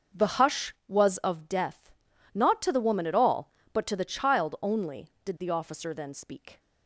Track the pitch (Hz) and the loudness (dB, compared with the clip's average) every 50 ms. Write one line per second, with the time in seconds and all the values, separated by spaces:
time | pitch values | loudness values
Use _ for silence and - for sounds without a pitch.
0 | _ _ - 180 208 196 - - 254 294 - - - - - _ _ - 196 208 | _ _ 0 0 0 0 4 4 4 4 4 -4 -8 -10 -12 _ _ -2 2 4
1 | 202 202 185 - - 190 175 160 156 _ 190 185 180 139 - _ _ _ - _ | 4 4 2 0 -4 -4 -4 -4 -8 _ -4 -2 -2 -4 -6 _ _ _ -20 _
2 | _ _ _ _ _ _ _ 196 233 339 440 415 - 370 262 262 214 226 214 185 | _ _ _ _ _ _ _ 2 4 4 2 2 0 0 0 2 2 2 0 2
3 | 165 160 156 214 254 202 127 - - _ _ _ _ _ _ 220 214 - 208 180 | 0 0 2 4 4 4 2 0 -4 _ _ _ _ _ _ -4 -2 -2 -4 -4
4 | 185 - - - - 277 277 214 160 156 - - - 202 214 220 190 151 139 113 | -4 -6 -6 -2 2 2 2 2 2 -2 -4 -6 -4 -2 -2 -2 -2 -4 -8 -12
5 | 165 _ _ _ _ 196 185 - 185 175 170 165 160 - 156 - - 165 156 151 | -16 _ _ _ _ -10 -8 -6 -4 -4 -4 -4 -4 -8 -12 -10 -8 -8 -8 -8
6 | 147 143 143 - - - 135 - _ - - _ _ _ _ _ _ | -8 -10 -10 -14 -14 -14 -16 -16 _ -20 -20 _ _ _ _ _ _